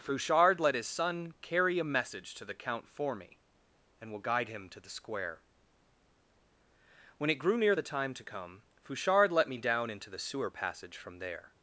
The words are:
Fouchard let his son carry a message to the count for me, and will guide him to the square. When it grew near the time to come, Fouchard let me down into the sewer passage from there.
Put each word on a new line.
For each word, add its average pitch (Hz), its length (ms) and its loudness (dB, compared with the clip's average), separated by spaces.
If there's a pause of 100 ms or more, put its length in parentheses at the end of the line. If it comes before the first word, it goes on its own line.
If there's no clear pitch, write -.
Fouchard 165 580 4
let 151 140 4
his 117 140 -2
son 170 540 -4
carry 180 360 2
a 170 60 2
message 123 500 -2
to - 100 -14
the 101 120 -8
count 120 320 -6
for 139 280 -4
me, 92 240 -16 (600)
and 110 120 -12
will 107 80 -8
guide 120 300 0
him 104 200 -12
to - 100 -16
the 98 100 -20
square. 92 540 -8 (1800)
When 147 100 2
it 156 60 4
grew 160 200 2
near 214 200 4
the 160 100 2
time 135 320 -4
to 113 80 -14
come, 95 400 -10 (180)
Fouchard 185 520 4
let 160 160 4
me 131 80 -4
down 117 340 0
into 101 180 -10
the 95 100 -10
sewer 117 320 -4
passage - 460 -8
from 90 220 -14
there. 87 440 -10